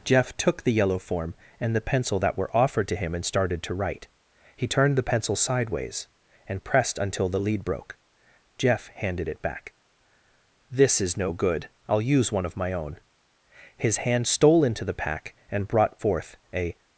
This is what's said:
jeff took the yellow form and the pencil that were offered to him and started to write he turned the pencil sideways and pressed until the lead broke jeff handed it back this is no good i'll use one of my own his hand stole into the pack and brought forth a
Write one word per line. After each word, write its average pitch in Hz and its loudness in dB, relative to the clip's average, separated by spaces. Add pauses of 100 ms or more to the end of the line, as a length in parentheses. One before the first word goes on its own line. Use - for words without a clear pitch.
jeff 131 2
took - -2
the 127 2
yellow 95 2
form 85 -4 (260)
and 113 -2
the 110 2
pencil 123 0
that 92 0
were - -4
offered 117 2
to - -4
him 87 -4
and 87 -6
started 90 0
to - -8
write 92 -4 (480)
he 123 -4
turned 139 2
the 127 2
pencil 110 0
sideways 101 -2 (400)
and 98 -6
pressed - 2
until 95 -2
the 95 0
lead 101 0
broke - -6 (600)
jeff 123 2
handed 87 -4
it 76 -8
back - -8 (1000)
this 127 4
is 90 -2
no 90 -2
good 87 0 (180)
i'll 107 2
use 127 2
one 95 0
of 80 -6
my 92 -4
own 78 -6 (760)
his 110 0
hand 120 0
stole 160 6
into 113 -2
the 95 -4
pack - -8 (140)
and 101 -4
brought - 2
forth 92 -2 (160)
a 87 -4 (180)